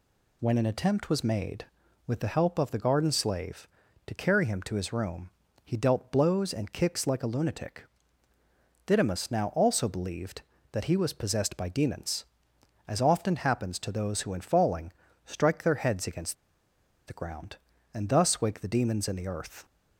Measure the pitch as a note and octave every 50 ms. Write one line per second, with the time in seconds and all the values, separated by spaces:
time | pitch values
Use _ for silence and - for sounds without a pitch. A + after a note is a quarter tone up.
0 | _ _ _ _ _ _ _ _ A#2+ A#2 A#2 A#2 A2+ A2+ G#2+ - - F#3+ G#3 G3+
1 | - - D#3+ C3+ - A2+ A2 G#2 F#2 F#2 - G#2+ - _ _ _ _ _ _ _
2 | _ - A#2+ - - A2 - D3+ E3+ F3 F3 - D3 - - G#2+ - B2+ C3+ D3
3 | D#3+ D#3 C3+ - - A2 G2 F2 F2 F2 E2+ - - _ _ _ _ _ _ _
4 | _ - G2 - - F3+ G3 G#3 F3 A2+ G#2 F#2 - - G#2+ G#2 F#2 - - A#2
5 | A2+ F2+ F2 F2 F#2 F#2 _ _ _ _ _ _ _ - B2 A2 - B2+ B2+ -
6 | - _ - C3 D3 E3+ F#3 G3 G3 F#3 - A2 G2+ - - - F3+ E3+ - -
7 | - C#3+ C3 B2+ - A#2 A2 C3+ D#3+ D#3+ - - - - _ - - _ _ _
8 | _ _ _ _ _ _ _ _ _ _ _ _ _ _ _ _ _ - F#3+ G#3+
9 | F3 G#2+ F2+ - - - A#2+ A2 G#2 G#2 - D#3 G3 A#3+ A#3 - - G#2 F2 -
10 | F2+ F#2+ E2+ E2+ F2+ - - - _ _ _ _ _ _ - A2 - - F3 G3
11 | F#3 D3 - _ - G2+ A2+ G#2+ G2 - - - F#2+ F2+ - C3+ D3+ C3+ F2 -
12 | - - - - - _ _ _ _ _ _ _ _ _ _ _ _ - G#2+ F#2+
13 | B2 D3 E3+ E3+ - G3 F3+ - - C#3 A#2+ - G#2 F#2 F2+ - - - G2 A2
14 | G#2+ G#2 G#2 - - G#2 F#2 F2 - - - F3 F3+ C3 F#2 D#2+ E2 E2+ - _
15 | _ _ _ _ _ - - - D3 D#3 E3 - - E3+ D3+ - - C3 G#2+ F2+
16 | - F#2 - - E2+ - - _ _ _ _ _ _ _ _ _ _ _ _ _
17 | _ - - - - F2 D#2+ D2+ - G#2 - _ _ _ _ _ _ _ - A2+
18 | G2+ G2 C3 D#3 F3+ - - - A#2 A2 G#2 - - F#2+ G#2 A#2+ B2 A2+ A2 G#2+
19 | G2+ - G2 F#2 F2+ F#2+ F2+ D#2+ - - - - - _ _ _ _ _ _